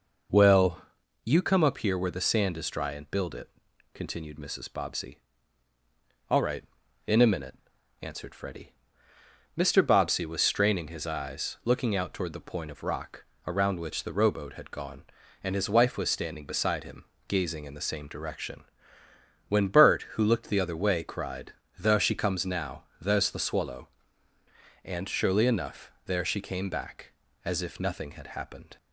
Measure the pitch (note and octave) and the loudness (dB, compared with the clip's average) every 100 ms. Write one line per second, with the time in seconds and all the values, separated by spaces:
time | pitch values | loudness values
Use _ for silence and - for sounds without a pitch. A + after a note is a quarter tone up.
0 | _ _ _ G2+ G2+ F#2+ F#2 E2 - _ | _ _ _ 8 10 8 6 0 -18 _
1 | _ _ - D#3 - F#3+ D3+ - G2+ F#2 | _ _ 2 2 4 4 4 2 -2 0
2 | F2+ F#2 - A2 G2 E2 - - D2 D2 | -2 -2 0 2 2 -2 -6 -4 -4 -6
3 | D2 G2 F2 B1 - _ _ _ _ - | -4 -2 -2 -6 -12 _ _ _ _ -10
4 | E2 E2+ D#2 C#2+ D2 - C#2 D2 C#2+ - | -8 -6 -8 -10 -10 -10 -10 -8 -6 -8
5 | - D2 _ _ _ _ _ _ _ _ | -10 -16 _ _ _ _ _ _ _ _
6 | _ _ _ C#3 F2+ D2 - _ _ _ | _ _ _ 2 2 -4 -10 _ _ _
7 | - A2 A#2+ F2 C2 - _ _ _ _ | 0 6 6 4 -4 -16 _ _ _ _
8 | E2 D2+ - - C2+ - - _ _ _ | -10 -10 -14 -12 -12 -12 -18 _ _ _
9 | _ - - _ _ - F3+ G3 D3 G#2 | _ -20 -20 _ _ -2 4 4 6 6
10 | F2 - D#2+ E2 - - G#2 G2 D#2 D#2+ | 6 0 -2 -2 -2 2 2 2 -4 -8
11 | E2 D#2 C#2 C2+ - - A2+ B2 A#2+ G2 | -4 -4 -6 -8 -10 -6 0 0 2 0
12 | D#2+ - F2+ D#2 - F2 D#2+ D2 F2 D2+ | -2 -4 -6 -6 -8 -6 -6 -6 -4 -4
13 | - - - _ - F2 G2 F2+ E2 - | -6 -16 -20 _ -6 0 0 0 -4 -6
14 | - E2 G#2+ D2+ C#2+ - - - C#2 C#2 | -4 2 2 2 -10 -12 -10 -8 -8 -10
15 | - _ - _ G2 G2 F#2 G#2+ B2+ - | -18 _ -20 _ -4 -2 2 4 4 0
16 | F2+ - E2 D#2 C#2+ - F#2+ D#2+ - C2 | -4 -2 -4 -6 -8 -2 -2 -2 -6 -14
17 | - _ _ G2 F2 D#2 D2 C#2+ - D#2 | -18 _ _ 0 0 -4 -8 -8 -6 -6
18 | D2 D2+ D#2 D2+ - - - _ - - | -8 -8 -8 -8 -10 -12 -16 _ -20 -20
19 | - - _ _ _ G#2 G2 D3 B2+ E2+ | -20 -20 _ _ _ 2 6 8 8 6
20 | - - G#2+ A2+ - G2+ F2 E2 G2+ F2 | -4 0 2 2 2 0 0 0 0 0
21 | E2 - C#2+ C2 C2+ - _ - F#2+ G#2+ | -2 -6 -6 -6 -12 -18 _ 0 4 4
22 | - A2 G#2 F#2+ F#2 F2+ D2 D2 _ _ | 2 0 0 0 -2 -4 -4 -10 _ _
23 | F2 G#2 - F2+ - G2+ D#2 B1+ - _ | 0 2 2 -2 -2 -2 -2 -8 -14 _
24 | _ _ _ _ _ _ - _ - F2 | _ _ _ _ _ _ -20 _ -6 -4
25 | F#2 - G2+ G2 A#2+ G#2+ C#2+ - - _ | -4 0 2 4 4 2 -2 -10 -20 _
26 | - F2+ F2+ G#2 - F#2 G2 D#2 - - | -4 -2 -2 -4 -4 -6 -4 -6 -8 -16
27 | - _ _ _ F2 F2 E2+ - F#2 - | -20 _ _ _ -4 -4 -4 -4 -4 -4
28 | C#2+ D2 C#2 - C#2 C2+ E2+ - _ | -8 -10 -10 -10 -10 -12 -16 -20 _